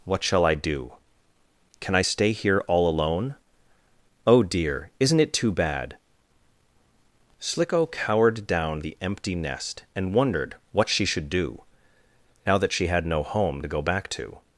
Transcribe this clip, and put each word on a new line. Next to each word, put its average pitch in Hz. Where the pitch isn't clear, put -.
What 92
shall 90
I 80
do? 71
Can -
I 92
stay 104
here 98
all 87
alone? 82
Oh, 120
dear! 82
Isn't 156
it 151
too 113
bad!" 76
Slicko 170
cowered 110
down 80
the 78
empty 95
nest 76
and 92
wondered 107
what 104
she -
should 78
do, 78
now 98
that 98
she 92
had 87
no 80
home 82
to 76
go 76
back 90
to. 50